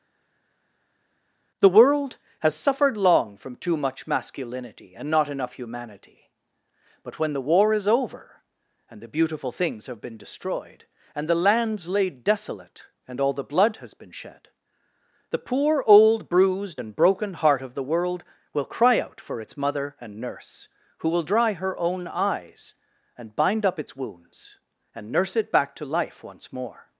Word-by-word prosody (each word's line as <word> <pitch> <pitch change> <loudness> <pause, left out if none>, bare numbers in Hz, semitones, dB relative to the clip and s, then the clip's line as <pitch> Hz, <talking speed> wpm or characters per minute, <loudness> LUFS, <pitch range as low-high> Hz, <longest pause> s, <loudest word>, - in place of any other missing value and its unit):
The 195 - +8
world 270 +7 +6 0.2
has 155 -1 +3
suffered 275 - +3
long 145 - +3
from 125 +4 -12
too 170 -3 -1
much 135 -2 -4
masculinity 125 -7 -5
and 150 - -8
not 155 -2 +2
enough 130 -3 -5
humanity, 120 -4 -12 0.7
but - - -12
when 155 -2 -1
the 135 - -3
war 190 +10 +4
is 210 -1 -1
over, 235 +1 -1 0.5
and 110 - -16
the 115 - -14
beautiful 155 -2 -2
things 165 -12 -3
have 120 -5 -10
been 115 -2 -10
destroyed, - - -7 0.3
and 150 +3 -5
the 170 - +4
lands 210 0 +2
laid 185 -10 -1
desolate, 200 - 0 0.2
and 125 +1 -10
all 140 0 +2
the 140 - -6
blood 200 +9 +2
has - - -12
been - - -21
shed, - - -14 0.8
the - - -1
poor 285 +2 0
old 220 +1 +8
bruised 185 -4 +1
and 110 -4 -9
broken 190 +4 +2
heart 150 -5 +3
of 130 -2 -11
the 135 - -4
world 175 +4 -2 0.3
will 145 -2 0
cry 245 - +4
out - - -6
for - - -7
its 110 - -10
mother 145 0 -3
and 110 -3 -12
nurse, 125 - -8 0.3
who 160 - -1
will 170 +1 +1
dry 220 +7 +2
her 190 0 -5
own 180 +1 -2
eyes, - - -4 0.4
and 110 -3 -14
bind 200 +7 +2
up 185 -2 0
its 150 - -7
wounds 100 -11 -11 0.4
and 105 +3 -11
nurse 190 +4 0
it 220 - -1
back 140 0 +2
to - - -7
life 160 +4 -4
once - - -12
more. 130 -3 -9
160 Hz, 165 wpm, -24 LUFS, 130-200 Hz, 0.8 s, The